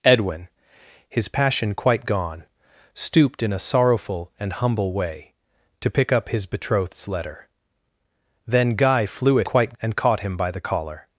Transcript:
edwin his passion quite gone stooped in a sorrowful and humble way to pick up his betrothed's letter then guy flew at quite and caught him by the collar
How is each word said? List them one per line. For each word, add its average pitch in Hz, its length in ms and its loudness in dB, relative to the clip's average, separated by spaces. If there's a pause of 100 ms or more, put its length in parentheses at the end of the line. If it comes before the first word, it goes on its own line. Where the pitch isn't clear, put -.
edwin 98 440 4 (600)
his - 200 -2
passion 123 480 0
quite 120 300 0
gone 85 400 -4 (480)
stooped - 500 0
in 107 100 -2
a 92 60 -4
sorrowful 113 800 0
and 98 140 -4
humble 104 400 0
way 87 400 -6 (460)
to - 120 -2
pick - 200 0
up 120 180 0
his 104 180 -4
betrothed's - 600 -2
letter 80 400 -8 (1000)
then 123 240 2
guy 123 340 2
flew 131 340 2
at 104 100 0
quite 117 380 0
and 110 140 -4
caught 113 240 2
him 95 160 -4
by 90 160 -2
the 90 80 -8
collar 80 460 -6 (120)